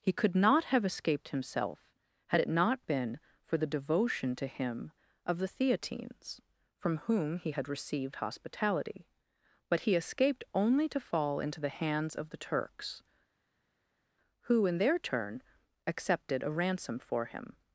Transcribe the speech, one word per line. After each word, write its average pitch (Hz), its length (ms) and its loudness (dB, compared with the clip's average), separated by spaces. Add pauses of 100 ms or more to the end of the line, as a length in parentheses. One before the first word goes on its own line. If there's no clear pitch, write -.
He 190 100 2
could 180 220 2
not 214 320 6
have 240 180 2
escaped - 460 -2
himself 123 640 -4 (340)
had 170 140 4
it - 100 2
not 180 380 2
been 127 320 -2 (260)
for - 120 0
the 151 100 2
devotion 143 720 0
to 135 100 -4
him 127 460 -4 (340)
of 170 120 -2
the 185 100 -2
theatines, - 880 -4 (400)
from 165 200 0
whom 170 380 0
he 165 140 -4
had 139 160 -4
received 139 500 -4
hospitality, - 920 -4 (640)
but 165 120 2
he 196 160 2
escaped 262 480 0 (100)
only 247 340 4
to 269 120 -2
fall 147 400 0
into 147 180 -2
the 147 100 -2
hands 156 460 -2
of 156 140 -6
the - 80 -12
Turks, - 680 -6 (1400)
who, 233 240 4
in 175 120 2
their 269 220 2
turn, 110 420 -4 (460)
accepted 165 560 -2
a 151 80 -2
ransom 175 480 -2
for 117 260 -4
him. - 300 -14 (200)